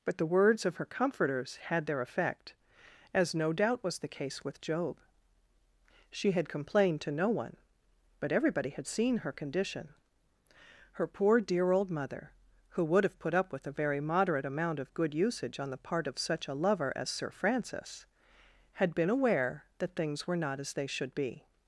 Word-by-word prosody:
But - - -2
the 165 - +1
words 200 +6 +6
of 180 -1 0
her - - -4
comforters 140 - -1
had 170 -2 -1
their 150 -4 -1
effect, 125 - -3 0.6
as 180 -4 +3
no 160 0 +1
doubt 225 +8 +2
was 175 -3 -2
the 150 - -6
case 140 -2 -7
with 140 - -8
Job. 165 +1 -3 1.1
She 205 - +1
had 175 -5 0
complained 155 +2 +2
to 155 - -4
no 175 +9 +1
one, 235 - -2 0.6
but - - -3
everybody 140 - +2
had 140 - -10
seen 235 +2 +2
her 150 -9 -5
condition. 170 +8 -4 1.0
Her 170 - -1
poor 205 +7 +5
dear 180 -4 +2
old 190 +1 +4
mother, 145 -6 -6 0.4
who 180 - 0
would 185 +6 +5
have 185 -1 -1
put 165 - -3
up 185 -3 +2
with 135 +2 -8
a - - -5
very 145 0 0
moderate 160 -1 +2
amount 155 +2 -2
of 135 0 -8
good 165 -3 0
usage 195 +5 -1
on 140 0 -4
the 130 - -7
part 165 +1 -3
of 135 -1 -6
such 165 -1 -1
a 140 - -5
lover 150 -3 +2
as - - -3
Sir - - -3
Francis, 210 +2 -2 0.7
had 185 -5 +1
been 170 +1 +3
aware 205 - +2
that 180 -1 -4
things 150 -3 -3
were 180 0 0
not 140 -5 -2
as 140 - -5
they 140 -1 -3
should 135 0 -4
be. 145 -2 -4
165 Hz, 190 wpm, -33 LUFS, 145-190 Hz, 1.1 s, words